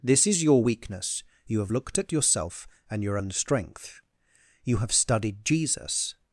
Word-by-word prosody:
This 130 +2 +6
is 205 -4 +3
your 140 -6 +6
weakness: 115 -4 -3 0.2
you 110 -1 -2
have 105 +1 -4
looked 130 - -2
at 195 -2 -4
yourself 150 -4 +2 0.2
and 105 -1 -4
your 100 0 -3
own 100 -1 -5
strength; 95 - -4 0.6
you 120 -3 0
have 120 +3 -4
studied 110 -3 +2
Jesus 155 +1 0
120 Hz, 160 wpm, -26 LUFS, 105-140 Hz, 0.6 s, This